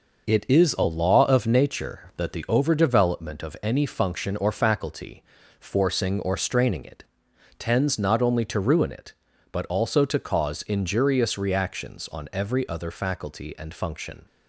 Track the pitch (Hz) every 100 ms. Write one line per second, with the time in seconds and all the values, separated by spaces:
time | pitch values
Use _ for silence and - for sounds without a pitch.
0 | _ _ - 107 - 143 170 - 87 82
1 | 85 107 139 131 110 123 143 - 67 -
2 | - - 85 82 76 113 143 151 160 113
3 | 90 - 80 69 80 - 107 131 143 -
4 | 95 87 - 101 104 - 113 107 113 -
5 | - - _ _ - _ - 101 95 -
6 | 95 98 92 92 - 123 127 80 - -
7 | - _ _ _ _ _ - 123 143 -
8 | 98 113 123 120 113 107 98 165 90 -
9 | - _ _ _ _ 90 - 95 113 147
10 | 143 139 - 87 76 90 - 101 90 104
11 | 139 135 113 - 98 95 92 - 57 50
12 | - 76 73 - 104 127 - 80 85 -
13 | 95 90 73 - 76 - 80 - 87 78
14 | - - - _